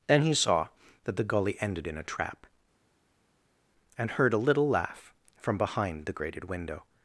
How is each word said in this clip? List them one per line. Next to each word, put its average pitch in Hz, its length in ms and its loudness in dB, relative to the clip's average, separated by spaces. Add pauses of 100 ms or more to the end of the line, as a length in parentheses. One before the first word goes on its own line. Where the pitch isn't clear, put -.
Then 147 160 6
he 156 100 2
saw 85 360 2 (340)
that 104 120 -4
the 113 80 -2
Gully 104 380 0
ended 90 260 -4
in 78 100 -8
a 73 60 -10
trap, - 440 -6 (1500)
and 110 160 -4
heard 123 220 4
a 110 100 2
little 147 240 4
laugh - 460 -2 (220)
from 110 200 -2
behind 92 500 -2
the 92 60 -4
grated 80 340 -8
window. 87 380 -8 (200)